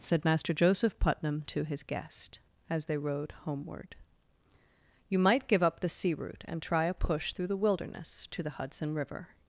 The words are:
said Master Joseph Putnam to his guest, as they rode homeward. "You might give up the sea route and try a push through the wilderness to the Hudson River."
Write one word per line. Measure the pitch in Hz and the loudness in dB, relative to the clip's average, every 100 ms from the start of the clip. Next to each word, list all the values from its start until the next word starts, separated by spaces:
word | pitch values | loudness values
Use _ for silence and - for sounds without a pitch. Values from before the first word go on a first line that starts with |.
said | - 165 | 2 2
Master | 160 160 - | 4 2 2
Joseph | 160 175 196 226 - | 4 4 6 2 4
Putnam | 175 - 151 151 147 | 2 2 -2 -4 -4
to | 151 | -4
his | 151 143 | -4 -6
guest, | - 131 - - - - _ _ _ | -4 -8 -6 -10 -10 -12 _ _ _
as | 160 151 | -4 -2
they | 151 | -2
rode | 147 143 147 - | -2 -2 -6 -8
homeward. | - 143 - - - - - _ _ _ _ - _ _ _ _ _ | -6 -6 -6 -12 -14 -20 -20 _ _ _ _ -20 _ _ _ _ _
"You | 190 | 4
might | 185 262 - | 6 4 4
give | 190 | 4
up | 170 - | 4 2
the | 175 | -2
sea | - 185 | 0 0
route | 156 - - - | -2 -6 -10 -8
and | 165 | -8
try | - 160 165 | -2 0 0
a | |
push | 185 - 156 - | 0 0 0 -2
through | - 180 | -4 -4
the | 196 | 0
wilderness | 208 190 - - 160 - - | 2 2 -4 -8 -8 -8 -8
to | - | -6
the | 156 | -6
Hudson | - 135 - 151 | -4 -8 -4 -4
River." | 156 143 - 170 _ | -2 -4 -6 -12 _